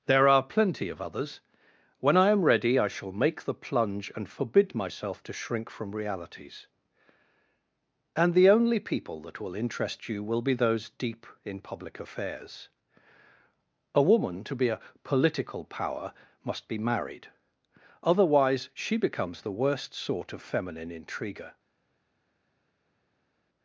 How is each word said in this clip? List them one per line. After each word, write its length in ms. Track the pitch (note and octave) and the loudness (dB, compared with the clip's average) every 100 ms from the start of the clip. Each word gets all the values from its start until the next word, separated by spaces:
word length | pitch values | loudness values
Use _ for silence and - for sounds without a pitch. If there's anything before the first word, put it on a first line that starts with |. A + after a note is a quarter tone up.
"There 220 | - C3+ C#3 | 4 6 8
are 160 | C3+ | 6
plenty 460 | C3+ G#3+ G#3 - F2+ | 4 2 2 0 -6
of 120 | E2 | -4
others. 400 | F2 G#2+ D3 - _ _ _ _ _ _ | -6 -6 -6 -10 _ _ _ _ _ _
When 180 | C3+ F3+ | 4 6
I 140 | F#3+ | 6
am 100 | G#3 | 4
ready 380 | D#3+ A2+ A#2+ B2+ | 6 4 4 2
I 80 | G#2 | 2
shall 240 | - G2 | -2 -8
make 320 | G2 C#3 - | 0 0 0
the 100 | - | -8
plunge 580 | B2 - C3 A2 G2+ G2 | -8 -2 -2 0 -4 -8
and 120 | - G#2+ | -10 -10
forbid 460 | - A#2+ G3 G3+ | -6 2 4 4
myself 480 | A2 F#2+ - G#2 F#2 | -2 -6 -6 -8 -8
to 100 | - | -10
shrink 360 | - - A2+ A2 | -12 -6 -6 -6
from 220 | - G2+ | -10 -8
realities" 760 | G#2+ G#2 F#2+ E2+ - C#2+ - - _ _ _ _ _ _ _ _ _ _ _ _ _ _ | -6 -4 -6 -8 -16 -18 -20 -20 _ _ _ _ _ _ _ _ _ _ _ _ _ _
"And 180 | - F3 | 0 4
the 160 | F3 F#3+ | 6 8
only 300 | G#3+ A#3 A#3 | 6 4 0
people 420 | - B2 - D#2+ | -2 -6 -4 -10
that 180 | D#2 - | -12 -8
will 140 | G2+ | -8
interest 560 | F#2 A#2 - A2 - - | -4 -4 -4 -6 -6 -8
you 140 | G#2 | -6
will 180 | G#2 A#2 | -2 -2
be 140 | B2 | 0
those 340 | B2+ A#2+ A2+ - | 2 2 2 -4
deep 380 | _ A#2+ A2+ - - | _ -8 -8 -18 -14
in 160 | G#2 G2 | -10 -10
public 400 | - F#2 F2 - | -10 -12 -10 -12
affairs. 680 | - - G2 D2 C#2+ - - _ _ _ _ _ _ _ _ _ _ _ _ | -12 -6 -6 -8 -14 -18 -20 _ _ _ _ _ _ _ _ _ _ _ _
A 80 | D3+ | 2
woman 420 | D3 A3 A2 F2+ | 6 4 2 -6
to 100 | A2+ | -8
be 140 | B2 B2+ | 0 0
a 120 | A2 - _ | 0 -8 _
political 640 | - C3 - - - F#2 | -2 2 2 0 -8 -10
power 500 | D#2+ - E2+ C#2 G2 - - _ | -10 -6 -4 -4 -8 -12 -20 _
must 240 | - - _ | -8 -8 _
be 120 | G#2+ | -4
married. 480 | A2+ A2+ C#2 D2 - _ _ _ _ _ - _ | -2 -2 -4 -10 -18 _ _ _ _ _ -20 _
Otherwise 680 | E3 F3 F3 C#3+ C3+ C3+ - | 0 4 6 6 4 0 -4
she 240 | - - A3+ | -12 -4 0
becomes 460 | F#3+ - F2+ F2 | 0 -2 -4 -4
the 80 | A2 | -8
worst 420 | G2 C3+ C#3 - | -2 0 -2 -8
sort 400 | - - G2 - | -10 -4 -4 -6
of 80 | - | -14
feminine 480 | - A#2+ F#2 E2 E2 | -6 -4 -4 -8 -10
intriguer." 640 | E2 E2 - G#2+ F#2+ E2 _ _ _ _ _ _ _ _ _ _ _ _ _ _ _ _ _ _ _ _ _ | -10 -10 -8 -8 -8 -16 _ _ _ _ _ _ _ _ _ _ _ _ _ _ _ _ _ _ _ _ _